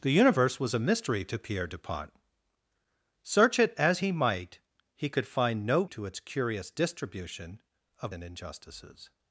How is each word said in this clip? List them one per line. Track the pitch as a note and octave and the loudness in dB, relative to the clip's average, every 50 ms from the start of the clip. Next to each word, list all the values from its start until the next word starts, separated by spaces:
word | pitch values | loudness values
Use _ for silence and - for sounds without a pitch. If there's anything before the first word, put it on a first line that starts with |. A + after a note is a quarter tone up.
The | - C3+ | 0 4
universe | C#3 F#3 B3 C#4 F3+ C#3 B2+ - - - | 4 6 6 6 6 6 2 2 2 -2
was | C#3 A#2 A#2+ | -4 -2 0
a | A#2 | 0
mystery | A2+ D3+ A3+ A3+ - - A#2+ G2+ F#2 | 2 2 0 0 0 -2 -2 -2 -2
to | - A2+ | -4 -6
Pierre | G#2 - - G#2 F#2+ F2+ | -8 -4 -4 -4 -4 -4
Dupont. | E2 - E2 - - E2 D2+ D2+ D2 _ _ _ _ _ _ _ _ _ _ _ _ _ _ _ _ _ _ _ _ _ _ | -6 -8 -12 -6 -6 -6 -6 -6 -10 _ _ _ _ _ _ _ _ _ _ _ _ _ _ _ _ _ _ _ _ _ _
Search | _ - - G3+ G#3+ - - - | _ 0 6 6 6 6 6 4
it | A#3 A3 - | 2 2 2
as | - D3 E3 F#3 - | 2 2 2 2 2
he | - G3 | 0 -2
might, | F#3 D#3+ C3+ A#2 G2+ F#2 F2+ - - - _ _ _ _ _ _ _ | 0 2 2 2 2 0 -6 -10 -16 -20 _ _ _ _ _ _ _
he | _ D3+ C#3+ | _ -6 -2
could | - C#3 B2+ | -2 -2 -2
find | - - C3+ B2 A#2+ A#2 G#2+ G#2 | -2 0 0 2 2 0 -2 0
no | A2 C3+ E3+ G3+ | 0 2 0 0
to | F3+ - A2 G#2 | -2 -6 -8 -8
its | F#2+ - - | -8 -10 -12
curious | _ - - C#3+ B2 A#2+ A2 G2 F#2 - | _ -6 -4 -2 -2 0 -2 -4 -6 -8
distribution | _ - E3+ E3 - - - G2 - F#2+ F2 F2 - - F2+ E2 G2 A2+ _ _ _ _ _ _ _ _ | _ -2 -2 -2 -2 -8 -10 -8 -8 -10 -10 -10 -12 -12 -12 -12 -14 -16 _ _ _ _ _ _ _ _
of | - G#2 F#2 | -10 -10 -8
and | F2 F2 | -10 -12
injustices. | F2 F2+ F2 F2+ E2+ D#2 - - - - - - C#2+ C#2 - - - _ _ _ _ | -12 -12 -12 -12 -12 -14 -14 -16 -18 -18 -18 -18 -20 -20 -20 -20 -20 _ _ _ _